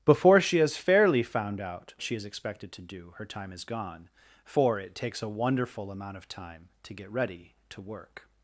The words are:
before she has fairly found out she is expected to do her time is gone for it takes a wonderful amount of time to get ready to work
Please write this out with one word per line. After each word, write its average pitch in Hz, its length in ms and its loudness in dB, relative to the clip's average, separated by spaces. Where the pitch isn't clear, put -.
before 180 380 8
she - 160 0
has 156 200 2
fairly 185 440 4
found 104 400 -4
out 90 400 -10
she - 140 -6
is 104 100 -8
expected 104 480 -10
to - 80 -18
do 87 380 -16
her 107 80 -12
time 98 260 -12
is 90 120 -14
gone 90 440 -10
for 120 380 0
it 92 140 -14
takes - 260 -8
a 110 80 -6
wonderful 117 640 -4
amount 98 260 -12
of 92 100 -18
time 85 440 -16
to 101 100 -16
get 98 160 -16
ready 101 420 -6
to - 140 -18
work 98 440 -16